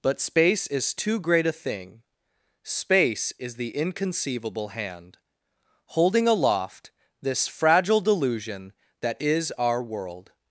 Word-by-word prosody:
But 135 +1 0
space 175 +5 +3
is 135 -2 -1
too 220 +1 -2
great 170 -2 +3
a 165 - +2
thing, 110 - -9 0.6
space 185 - +2
is 125 -1 -9
the 120 -2 -7
inconceivable 145 - -3
Hand, 90 -4 -9 0.7
holding 185 +8 +3
aloft 185 - +1 0.3
this 135 -1 0
fragile 180 +7 +4
delusion 115 - -1 0.3
that 115 -1 -4
is 155 +2 0
our 120 0 +1
world. 95 -6 -10
135 Hz, 120 wpm, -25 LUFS, 110-175 Hz, 0.7 s, fragile